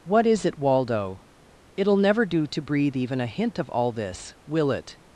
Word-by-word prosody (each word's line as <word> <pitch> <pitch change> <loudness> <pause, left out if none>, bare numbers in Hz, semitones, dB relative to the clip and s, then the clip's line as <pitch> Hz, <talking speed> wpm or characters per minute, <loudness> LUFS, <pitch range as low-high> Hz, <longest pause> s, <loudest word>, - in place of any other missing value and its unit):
"What 215 +7 +4
is 220 -5 +3
it, 170 - 0
Waldo?" 120 -9 0 0.6
"It'll 200 +1 +4
never 205 +4 +4
do 165 -5 0
to 165 - -5
breathe 145 -1 0
even 130 0 -2
a 120 - -2
hint 210 - -4
of 170 - -4
all 120 +1 0
this, 105 -6 -9
will 150 -2 +1
it?" - - -7
145 Hz, 200 wpm, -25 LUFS, 125-195 Hz, 0.6 s, What